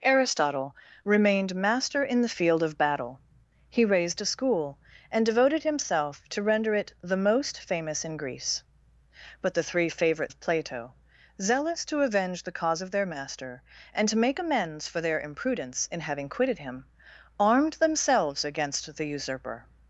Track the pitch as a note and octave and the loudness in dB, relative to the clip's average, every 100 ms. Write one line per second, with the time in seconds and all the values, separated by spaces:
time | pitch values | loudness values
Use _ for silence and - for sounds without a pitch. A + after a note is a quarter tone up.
0 | C4 C4+ B3+ - D3 C#3 C#3 - - - | 4 4 2 0 0 0 -6 -10 -20 -10
1 | G3+ G#3 G#3 G3 F#3+ F#3 G3+ B3 - C#4+ | 2 4 6 4 0 0 0 0 0 -2
2 | C#4 A#3+ A#3 - E3+ E3 E3 D#3 D3 C#3+ | 2 2 0 2 4 4 2 2 2 2
3 | B2 C3+ _ _ _ _ _ - A3 F#3+ | -4 -12 _ _ _ _ _ 2 4 4
4 | E3+ - G3+ - C4 F#3+ C#3+ C#3 - - | 2 -2 -4 0 2 2 0 -8 -20 -20
5 | - A3 A3+ A3+ C4 D#4 D#4 D4 - E3 | -4 2 4 6 4 4 0 -2 0 0
6 | D3 C#3+ _ - G#3 G#3+ A3 G#3 - - | 0 -6 _ -2 2 2 2 0 -2 -12
7 | F3 F#3+ G3 A#3+ C#4+ - - F3 D#3 D3+ | -2 2 4 2 0 -8 -4 -4 -2 -4
8 | E3 D#3 C#3 C3 - - _ _ _ _ | -6 -6 -6 -6 -6 -6 _ _ _ _
9 | _ - - - F#3 F3 D#3 F3+ E3 - | _ -20 -20 -4 0 0 0 0 0 2
10 | E3 D#3+ C#3+ - - E3 D#3 B2 A#2 _ | 2 2 -4 -4 -2 -2 -2 -10 -10 _
11 | _ _ _ - G3 B3+ D#4 E4 - D4+ | _ _ _ -6 0 0 0 -4 -4 0
12 | C#4 G3+ F#3 F3+ - - E3+ E3 F#3 G3+ | 2 2 0 -6 -10 -4 -2 -2 -2 -4
13 | F#3+ D3 C#3 - C3 B2 _ - - - | -4 -6 -10 -10 -12 -14 _ -20 -8 -2
14 | G#3+ G#3+ A#3+ C#4 E4+ C4 E3+ D3+ - E3+ | 0 2 2 0 -2 -2 -2 -8 -8 -4
15 | E3 D#3 D3+ D3 C4 A3+ B2+ B2+ - E3+ | -2 -2 -4 -6 -4 -4 -6 -8 -6 -6
16 | D#3 C#3+ C#3 - C4 - C3+ B2+ - _ | -6 -6 -6 -2 -2 -2 -8 -14 -16 _
17 | - - - - G#3 B3+ D#4 - D#4+ D#4 | -20 -20 -20 0 4 4 2 2 0 2
18 | - B3 D#3 C#3 D3 D3+ C#3+ - - D3 | 2 2 2 -2 -6 -4 -4 -4 -8 -8
19 | D3+ C#3+ C3+ C3 A#2+ A#2 - _ | -6 -6 -6 -8 -8 -12 -14 _